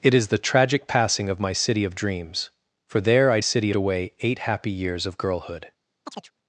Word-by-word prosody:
It 135 -2 +6
is 115 -5 +3
the 110 - +1
tragic 130 +1 +3
passing 105 -3 +1
of 95 - -3
my 95 -2 -2
city 105 +2 +1
of 95 -3 -3
dreams, 90 -3 -5 0.4
for - - -1
there 125 +4 +5
I 110 - +3
city 105 0 +1
away 95 -3 -1
eight 120 +2 -1
happy 110 -1 -4
years 95 -2 -4
of 95 -1 -8
girlhood. 90 -3 -6
105 Hz, 185 wpm, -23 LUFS, 95-115 Hz, 0.4 s, It